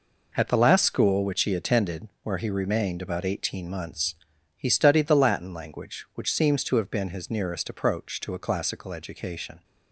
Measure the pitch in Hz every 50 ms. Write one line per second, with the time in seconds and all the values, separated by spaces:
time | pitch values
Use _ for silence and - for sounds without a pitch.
0 | _ _ _ _ _ _ _ - 117 - - 110 117 131 170 190 - - - -
1 | 113 101 95 98 98 98 92 - - 107 95 87 - - 127 117 104 87 82 80
2 | 101 - _ _ _ 110 98 87 107 107 98 98 95 95 107 113 107 92 90 87
3 | 90 98 87 87 90 95 98 - - - - 95 87 85 98 95 85 82 - -
4 | - - - _ _ _ _ _ _ _ _ _ - 123 - - - 147 143 160
5 | 147 - 156 143 135 120 101 - 87 95 90 85 80 80 - - 87 - - -
6 | - _ _ - 104 - - - 160 147 143 139 - - 135 117 101 - - 104
7 | 98 92 85 92 87 - 117 107 98 87 87 - - - - - - 123 90 85
8 | _ - - - - - 92 87 - - 98 87 82 - - - - 98 90 82
9 | - - 87 - - 92 87 82 - - 85 85 _ _ _ _ _ _